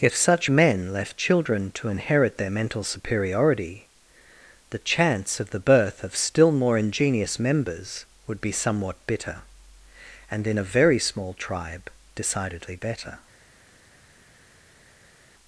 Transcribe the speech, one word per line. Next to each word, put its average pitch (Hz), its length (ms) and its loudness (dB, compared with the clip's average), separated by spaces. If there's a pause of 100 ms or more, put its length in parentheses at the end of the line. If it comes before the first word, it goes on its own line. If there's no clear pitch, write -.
If 131 140 2
such - 340 2
men 123 460 4
left 98 240 -4
children 117 560 0
to - 160 -6
inherit 117 480 0
their 98 120 -4
mental 107 360 -4
superiority, 101 1040 -2 (800)
the - 80 -8
chance 127 640 0
of 104 80 -6
the 101 100 -6
birth 110 440 4
of 95 120 -10
still - 360 4
more 123 260 2
ingenious 107 640 0
members 117 640 -2 (220)
would 107 120 -8
be 107 120 -2
somewhat 101 560 -2
bitter, - 380 -6 (880)
and 107 160 -4
in 107 120 0
a 98 40 0
very 123 360 4
small 92 340 -6
tribe 87 560 -8 (260)
decidedly 92 600 -6
better. - 440 -8 (2250)